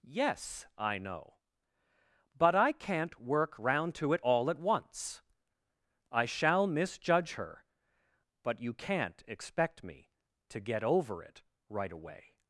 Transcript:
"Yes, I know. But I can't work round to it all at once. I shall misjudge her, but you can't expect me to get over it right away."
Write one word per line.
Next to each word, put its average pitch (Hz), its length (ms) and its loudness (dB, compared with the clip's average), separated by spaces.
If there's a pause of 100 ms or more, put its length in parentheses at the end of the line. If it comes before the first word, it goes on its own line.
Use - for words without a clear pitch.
"Yes, - 640 -4 (100)
I 104 200 0
know. 92 400 -8 (960)
But 170 200 6
I 226 160 6
can't 170 480 -4
work 147 400 0
round 147 380 0
to 147 180 0
it 131 100 2
all 123 280 4
at 165 80 -4
once. - 640 -4 (920)
I 117 140 2
shall 170 400 2
misjudge 170 680 0
her, 80 300 -10 (800)
but 113 180 -2
you 120 140 -6
can't 139 520 -4
expect - 560 -4
me 80 280 -16 (400)
to 117 100 -10
get 107 240 -2
over 113 400 0
it - 180 -20 (260)
right 98 240 -6
away." 80 440 -16 (140)